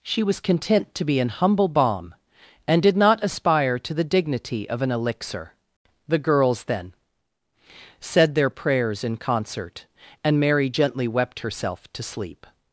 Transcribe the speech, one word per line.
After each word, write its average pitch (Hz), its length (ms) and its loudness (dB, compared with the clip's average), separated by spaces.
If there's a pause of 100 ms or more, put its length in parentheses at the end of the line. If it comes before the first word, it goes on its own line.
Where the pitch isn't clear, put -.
She - 200 -4
was 196 160 0
content 190 560 0
to 170 100 -4
be 143 140 2
an 123 100 0
humble 196 380 2
balm 110 480 0 (520)
and 165 140 4
did 190 160 4
not 214 260 4
aspire 151 540 0
to - 160 -10
the 156 100 -2
dignity 147 640 -2
of 120 140 -4
an 131 100 0
elixir. 117 640 -6 (540)
The 160 100 0
girls 139 460 2
then 92 320 -6 (1040)
said 160 340 2
their 143 160 2
prayers 123 540 -2
in 113 140 -4
concert 107 680 -4 (380)
and 151 160 2
Mary 143 320 2
gently 127 400 0
wept 123 320 -2
herself 101 500 -6
to - 120 -10
sleep. 87 440 -10 (260)